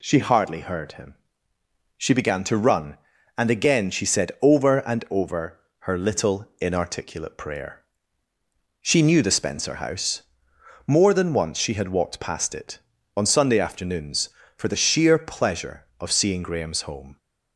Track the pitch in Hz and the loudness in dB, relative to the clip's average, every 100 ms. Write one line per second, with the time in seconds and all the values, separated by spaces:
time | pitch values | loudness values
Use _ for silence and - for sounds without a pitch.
0 | - 143 - 117 92 82 - 85 73 - | 4 2 6 4 4 -6 -6 -8 -8 -14
1 | 71 - _ _ _ _ _ _ _ _ | -20 -20 _ _ _ _ _ _ _ _
2 | - 123 113 95 98 110 120 92 73 73 | 0 2 2 -2 0 2 4 2 -2 -16
3 | _ _ _ - 117 113 147 131 95 - | _ _ _ -2 0 2 2 2 0 -4
4 | 101 - 90 - 139 147 135 135 - 117 | -2 0 -2 2 4 6 4 2 0 -6
5 | - 98 90 87 82 - _ _ - 92 | -2 -2 -2 -4 -6 -12 _ _ -4 -2
6 | 101 104 107 98 107 _ 87 87 87 - | -2 0 -2 -2 -8 _ -2 -2 -4 -8
7 | - - 80 - 76 73 69 - _ _ | -10 -12 -12 -12 -10 -10 -10 -16 _ _
8 | _ _ _ _ _ _ _ _ - 170 | _ _ _ _ _ _ _ _ 2 4
9 | 156 165 98 - 71 69 - - 64 85 | 6 4 4 0 -2 -6 -8 -8 -8 -6
10 | - - _ _ _ _ - - - 151 | -6 -6 _ _ _ _ -20 -12 2 6
11 | 196 185 180 120 80 - - 104 92 92 | 6 4 2 0 0 -4 -4 -2 0 0
12 | - - - 82 - 85 - - _ _ | -2 -4 -8 -4 -6 -8 -12 -18 _ _
13 | _ - 104 151 135 110 85 - 90 87 | _ -4 2 2 4 2 0 -4 -6 -6
14 | 73 - - _ _ _ 104 - - - | -6 -6 -8 _ _ _ -4 0 0 4
15 | 160 160 156 - 110 85 65 73 _ _ | 4 4 0 -2 -2 -2 -10 -14 _ _
16 | 90 - 104 92 82 85 80 82 - 69 | -4 0 0 -2 -4 -6 -6 -8 -8 -12
17 | 67 71 _ _ _ | -16 -20 _ _ _